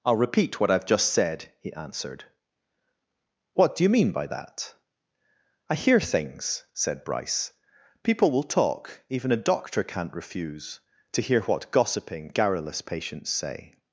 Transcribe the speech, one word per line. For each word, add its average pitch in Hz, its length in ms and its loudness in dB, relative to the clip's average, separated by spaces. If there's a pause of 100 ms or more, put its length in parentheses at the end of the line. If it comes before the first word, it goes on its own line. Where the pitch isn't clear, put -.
"I'll 123 120 4
repeat 123 440 2
what 101 120 4
I've 92 140 4
just - 280 2
said," 82 460 0
he - 140 -10
answered. 73 520 -10 (1300)
"What 165 220 4
do - 80 2
you 190 60 6
mean 202 220 4
by 73 160 -2
that?" - 460 -10 (960)
"I 156 60 0
hear 254 240 6
things," - 760 -4
said - 300 -4
Bryce. - 500 -6 (480)
"People 214 300 4
will 135 120 2
talk - 680 -2
even 127 220 -2
a 117 60 4
doctor - 460 0
can't 87 300 -6
refuse 80 640 -8 (320)
to - 100 -2
hear 120 200 2
what 95 300 -2
gossiping 85 640 -2
garrulous 90 460 0
patients - 500 -8
say. - 440 -8 (180)